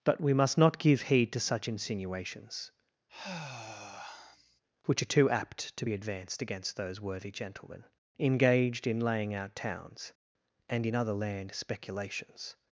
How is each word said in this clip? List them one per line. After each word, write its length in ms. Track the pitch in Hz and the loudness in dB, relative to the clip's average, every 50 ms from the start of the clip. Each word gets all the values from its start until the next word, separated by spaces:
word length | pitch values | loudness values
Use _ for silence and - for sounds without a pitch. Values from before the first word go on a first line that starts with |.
| _ | _
But 160 | 156 - - | 4 2 4
we 140 | 170 143 135 | 2 4 6
must 240 | 135 139 135 - | 6 4 4 8
not 220 | 165 160 160 - - | 8 8 8 6 6
give 240 | - 156 143 123 - | 6 6 6 6 4
heed 280 | - 139 127 120 107 - | 4 6 4 4 4 0
to 60 | 120 | -4
such 300 | - - 127 110 - 120 | -2 0 -2 -2 -2 -4
insinuations, 1040 | 113 104 - - 110 98 95 92 92 92 92 - - - - 107 - - - - _ _ _ _ _ _ _ _ - - - 196 185 165 156 139 123 113 113 110 107 104 104 98 92 76 - - - - - - - _ _ _ _ _ _ _ _ _ _ | -6 -4 -4 -4 -4 -4 -4 -4 -6 -6 -6 -8 -12 -12 -14 -12 -12 -12 -12 -14 _ _ _ _ _ _ _ _ -18 -12 -10 -8 -8 -8 -8 -10 -12 -12 -12 -12 -14 -14 -14 -14 -14 -14 -14 -14 -16 -18 -20 -20 -20 _ _ _ _ _ _ _ _ _ _
which 160 | - 156 - | 0 0 0
are 40 | - | 0
too 240 | - - 147 135 135 | 2 6 6 6 6
apt 460 | 120 110 90 - - - - - _ | 4 0 -2 -6 -10 -10 -10 -10 _
to 100 | - 123 | -6 -4
be 100 | 117 107 | -4 -4
advanced 480 | 95 104 110 101 92 92 90 - - | -2 -4 -6 -6 -6 -8 -10 -8 -8
against 340 | 131 104 104 95 92 - - | -6 -8 -8 -8 -8 -8 -6
those 240 | - 101 92 92 104 | -6 -6 -6 -6 -6
worthy 300 | 104 98 95 92 - 104 | -6 -6 -6 -6 -8 -10
gentlemen 540 | 98 - 113 95 98 - - - - 92 - _ _ _ _ _ _ - | -10 -8 -10 -10 -10 -14 -16 -16 -16 -18 -18 _ _ _ _ _ _ 0
engaged 680 | 160 135 131 127 131 127 123 127 123 123 120 117 - | 2 2 4 6 6 6 6 6 4 2 -2 -4 -2
in 140 | 127 110 117 | -2 0 0
laying 340 | 117 117 113 110 107 104 104 | 0 0 0 0 -2 -2 -4
out 240 | 98 98 101 _ | -4 -6 -8 _
towns 580 | - - 113 87 90 82 - - - - - _ _ _ _ _ _ _ _ _ _ _ - | -6 -6 -6 -6 -6 -10 -16 -14 -14 -16 -16 _ _ _ _ _ _ _ _ _ _ _ -4
and 160 | 120 117 113 | -4 -2 0
in 100 | 113 113 | 0 0
other 180 | 120 120 110 104 | 0 0 0 -2
land 400 | 101 107 104 101 98 95 95 - | -2 -2 -4 -4 -6 -8 -10 -10
speculations. 1000 | - - - 107 - - - 98 101 101 101 - - - _ - - - - - _ _ _ | -12 -6 -6 -8 -8 -8 -10 -8 -8 -8 -8 -8 -10 -12 _ -16 -16 -16 -16 -16 _ _ _